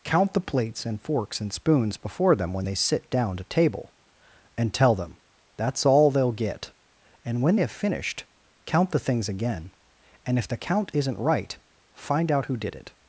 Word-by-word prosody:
"Count 190 Hz, +4 st, +2 dB
the 200 Hz, -, +2 dB
plates 120 Hz, -11 st, -3 dB
and 110 Hz, -2 st, -5 dB
forks 135 Hz, -8 st, -3 dB
and 105 Hz, -2 st, -6 dB
spoons 120 Hz, -10 st, +2 dB
before 185 Hz, 0 st, +2 dB
them 90 Hz, -2 st, -4 dB
when 95 Hz, 0 st, -4 dB
they 95 Hz, 0 st, -4 dB
sit -, -, +1 dB
down 120 Hz, -8 st, 0 dB
to 95 Hz, -, -9 dB
table, 165 Hz, -, 0 dB, 0.6 s
and 115 Hz, -4 st, -1 dB
tell 120 Hz, +3 st, +5 dB
them 85 Hz, -4 st, -8 dB, 0.4 s
that's -, -, -1 dB
all 145 Hz, +2 st, +7 dB
they'll 130 Hz, -3 st, +2 dB
get; 110 Hz, -2 st, -5 dB, 0.5 s
and 120 Hz, +1 st, -2 dB
when 175 Hz, +9 st, +5 dB
have 180 Hz, -, +1 dB
finished, 205 Hz, -1 st, -3 dB, 0.4 s
count 175 Hz, +3 st, +2 dB
the 150 Hz, -, +3 dB
things 115 Hz, -5 st, -1 dB
again, 95 Hz, -4 st, -4 dB, 0.5 s
and 125 Hz, 0 st, +1 dB
if 115 Hz, -, -2 dB
the 120 Hz, -, -4 dB
count 195 Hz, -, -1 dB
isn't 135 Hz, -4 st, -1 dB
right, -, -, -1 dB, 0.3 s
find 155 Hz, +3 st, -1 dB
out 140 Hz, -2 st, +2 dB
who 130 Hz, -, -3 dB
did 105 Hz, -3 st, -6 dB
it. -, -, -16 dB
125 Hz, 190 wpm, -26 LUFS, 105-155 Hz, 0.6 s, all